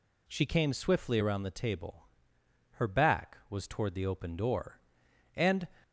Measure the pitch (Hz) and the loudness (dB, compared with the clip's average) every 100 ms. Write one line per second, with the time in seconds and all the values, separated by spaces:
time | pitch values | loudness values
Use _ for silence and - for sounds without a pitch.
0 | _ _ _ - 147 170 151 127 - 185 | _ _ _ -2 0 2 2 0 0 0
1 | - 117 104 101 98 - 120 90 92 - | 2 2 2 0 -4 -6 -4 -4 -8 -14
2 | - _ _ _ _ _ _ - 117 95 | -20 _ _ _ _ _ _ -4 0 4
3 | 156 92 - - _ 101 - - 104 90 | 4 4 -2 -20 _ -8 -6 -4 -4 -2
4 | 95 92 87 85 117 104 - - _ _ | -2 -2 -6 -2 -2 -2 -4 -16 _ _
5 | _ _ _ - 175 190 175 - _ | _ _ _ 0 0 0 -4 -14 _